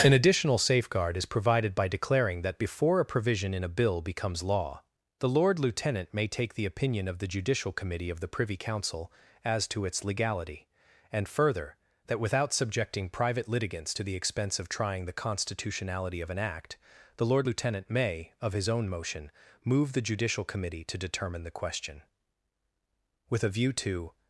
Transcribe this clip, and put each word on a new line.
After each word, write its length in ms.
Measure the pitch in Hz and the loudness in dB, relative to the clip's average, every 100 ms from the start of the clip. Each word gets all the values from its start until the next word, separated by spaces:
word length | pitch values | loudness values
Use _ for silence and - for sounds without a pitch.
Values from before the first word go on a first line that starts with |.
An 100 | 139 | 10
additional 440 | 135 156 185 156 117 | 10 8 6 4 4
safeguard 580 | - 127 - 98 87 | 6 4 4 0 0
is 120 | 87 - | -2 -2
provided 480 | 117 107 117 110 | 2 4 4 4
by 120 | 92 95 | 2 0
declaring 540 | 95 - 135 110 87 | -2 2 2 2 0
that 160 | 92 - | -4 -2
before 420 | 104 - 151 180 | -4 2 2 2
a 60 | |
provision 480 | 147 127 113 107 98 | 2 0 2 0 0
in 100 | 95 | -2
a 60 | 90 | -2
Bill 320 | 85 117 87 | 2 2 2
becomes 400 | 87 - 98 85 | -4 -4 -4 -2
law, 400 | 90 101 78 69 _ _ _ _ | 0 0 0 -8 _ _ _ _
the 100 | 127 | 2
Lord 300 | 139 185 175 | 4 4 4
Lieutenant 520 | 135 - 156 110 90 | 0 0 -2 -2 -2
may 160 | 107 107 | -2 0
take 280 | - 120 | -2 -4
the 100 | - | -2
opinion 420 | 98 - 139 110 95 | -4 0 0 0 -2
of 120 | 90 | -4
the 80 | 95 | -4
Judicial 440 | 98 92 135 98 | -2 0 0 -2
Committee 380 | - 92 85 87 | -4 -4 -4 -4
of 100 | 82 | -6
the 80 | 90 | -6
Privy 300 | - 110 95 | -2 -2 -2
Council 540 | - 110 - - 85 - - _ | -4 -4 -4 -6 -10 -14 -20 _
as 220 | 120 113 - | -2 0 0
to 180 | 113 | -2
its 180 | 95 - | -2 -2
legality, 640 | 101 101 113 98 78 76 _ _ _ _ _ | -2 0 0 0 -4 -12 _ _ _ _ _
and 180 | 110 98 | -2 0
further, 480 | - 151 101 73 - _ _ - | 2 2 2 -6 -14 _ _ -4
that 120 | 113 | -2
without 320 | 113 135 143 | 2 2 2
subjecting 580 | - 120 113 107 104 95 | 0 0 0 -2 -2 -4
private 380 | - 120 120 110 | 0 0 0 -2
litigants 460 | 117 104 85 78 | -2 0 -4 -6
to 140 | - | -4
the 100 | 98 | -4
expense 460 | 92 - - 101 - | -2 -2 -2 -2 -4
of 80 | 90 | -4
trying 360 | - 107 95 | -2 -2 -2
the 140 | 90 - | -6 -4
constitutionality 1040 | 113 104 - 95 107 - 95 92 92 87 | -4 -2 -4 -4 -6 -4 -4 -4 -4 -4
of 100 | 82 | -4
an 80 | 92 | -4
Act, 380 | 104 80 - - _ - - - | -4 -6 -12 -18 _ -20 -20 -2
the 100 | 117 | 2
Lord 220 | 135 131 | 4 2
Lieutenant 440 | 113 123 101 - | 0 -2 -2 -2
may, 440 | 117 120 82 82 _ | 0 0 -2 -10 _
of 100 | 113 | -2
his 160 | 101 95 | 0 0
own 220 | 117 104 | 0 0
motion, 420 | 87 82 80 76 _ - - | -4 -6 -8 -12 _ -20 -6
move 300 | 120 135 147 | 2 4 4
the 80 | 131 | 0
judicial 420 | 107 107 117 - | 0 0 0 0
committee 400 | 98 101 90 82 | -4 -4 -4 -6
to 140 | 82 90 | -8 -6
determine 460 | 90 - 95 87 | -6 -4 -4 -6
the 60 | 82 | -8
question. 520 | - 87 - - 73 _ _ _ _ _ _ _ _ _ _ _ _ _ | -6 -6 -6 -10 -14 _ _ _ _ _ _ _ _ _ _ _ _ _
With 160 | 117 | 0
a 60 | 110 | 0
view 220 | 101 127 | 2 0
to 400 | 127 - 90 82 _ | 0 -2 -4 -6 _